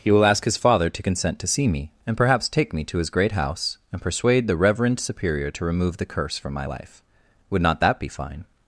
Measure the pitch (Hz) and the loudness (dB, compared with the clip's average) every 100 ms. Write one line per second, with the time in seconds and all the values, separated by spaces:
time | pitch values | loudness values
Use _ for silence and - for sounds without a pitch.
0 | 107 104 104 104 - - 123 110 85 - | 6 6 6 4 0 2 2 4 2 -2
1 | 98 92 85 - - - 139 73 76 _ | -4 -2 -2 -4 -4 0 0 0 -6 _
2 | - 113 127 127 - - 151 80 73 90 | -8 0 2 2 0 -2 -2 -4 -4 -4
3 | 82 90 104 98 69 80 - - _ 95 | -2 0 0 0 -4 -4 -8 -8 _ -6
4 | 92 - 120 127 113 82 95 104 120 123 | -6 -2 2 2 2 2 2 4 0 0
5 | - - 90 73 71 - 85 87 90 85 | -4 -4 -2 -2 -4 -4 -2 0 0 -2
6 | - - 71 - 69 69 67 65 - - | -6 -6 -6 -6 -8 -8 -8 -10 -14 -20
7 | _ _ _ _ _ 98 85 76 87 - | _ _ _ _ _ 0 2 4 2 0
8 | 71 - 71 73 - _ | -6 -10 -10 -12 -16 _